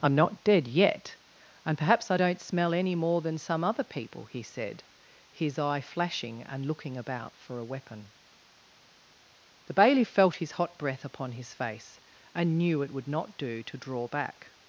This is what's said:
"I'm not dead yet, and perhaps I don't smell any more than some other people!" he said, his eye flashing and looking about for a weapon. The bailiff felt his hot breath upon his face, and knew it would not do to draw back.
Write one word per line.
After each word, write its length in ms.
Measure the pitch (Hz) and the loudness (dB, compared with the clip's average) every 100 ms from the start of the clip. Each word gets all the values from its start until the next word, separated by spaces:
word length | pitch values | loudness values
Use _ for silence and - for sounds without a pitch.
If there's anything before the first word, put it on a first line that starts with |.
"I'm 140 | 143 | 6
not 280 | 139 160 196 | 6 4 4
dead 240 | - 196 123 | 4 4 4
yet, 500 | 139 202 - - - - - - - | 4 4 2 -10 -18 -20 -20 -20 -8
and 120 | - 156 | -4 0
perhaps 320 | 151 233 - | 4 2 4
I 80 | 185 | 2
don't 240 | 180 180 | 2 0
smell 320 | - 175 170 | -4 0 2
any 220 | 170 185 | 2 0
more 260 | 170 165 170 | 0 0 0
than 180 | 160 160 | 0 -6
some 260 | - 165 | -4 -2
other 200 | 175 233 | 0 -2
people!" 400 | - 139 113 - 107 | -6 -8 -10 -12 -10
he 160 | 127 | -10
said, 420 | 110 - 104 - - - - - _ | -10 -8 -8 -10 -18 -20 -20 -20 _
his 280 | - 156 135 | -4 -4 -2
eye 220 | 143 143 | -2 -2
flashing 600 | 131 - 175 - 117 117 | -4 -4 -2 -4 -8 -10
and 240 | 123 135 139 | -10 -6 -4
looking 300 | 156 147 127 | -4 -6 -8
about 400 | 117 123 113 - | -6 -6 -8 -14
for 220 | - 123 | -12 -10
a 60 | |
weapon. 440 | 117 135 - 107 101 _ _ - _ _ - _ - _ _ _ _ _ - _ - | -8 -10 -10 -16 -16 _ _ -20 _ _ -20 _ -20 _ _ _ _ _ -20 _ -2
The 80 | |
bailiff 340 | 165 220 277 226 | 6 6 6 4
felt 280 | - 190 - | 6 4 4
his 160 | 160 | -6
hot 260 | - 175 - | -2 -4 -2
breath 260 | 147 131 | -6 -4
upon 280 | 139 - 127 | -10 -10 -8
his 220 | 120 123 | -8 -12
face, 460 | - 120 110 - - - - - | -6 -6 -6 -16 -20 -20 -20 -10
and 240 | 175 175 160 | -2 2 2
knew 240 | 175 151 | 2 2
it 100 | 139 | -2
would 160 | 135 127 | -6 -4
not 300 | 151 208 - | -4 -6 -8
do 240 | 131 113 | -6 -6
to 140 | - 135 | -8 -12
draw 320 | 135 127 120 | -8 -6 -4
back. 440 | 147 135 - - - | -4 -6 -8 -20 -20